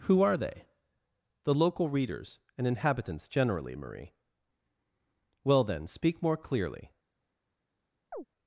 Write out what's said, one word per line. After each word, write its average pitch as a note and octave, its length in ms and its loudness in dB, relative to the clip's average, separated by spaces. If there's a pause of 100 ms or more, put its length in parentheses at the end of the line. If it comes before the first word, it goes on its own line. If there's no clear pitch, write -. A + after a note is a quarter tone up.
"Who F#3+ 180 6
are G3+ 120 2
they?" - 300 -6 (760)
"The D3 100 2
local E3 360 2
readers C3 500 -4 (180)
and B2 80 -2
inhabitants B2 640 -2
generally, F2+ 480 0
Marie." B1 380 -12 (1300)
"Well, C3+ 200 6
then, E2 220 -4
speak - 380 -2
more D#3+ 140 0
clearly. F#2 560 -4 (1500)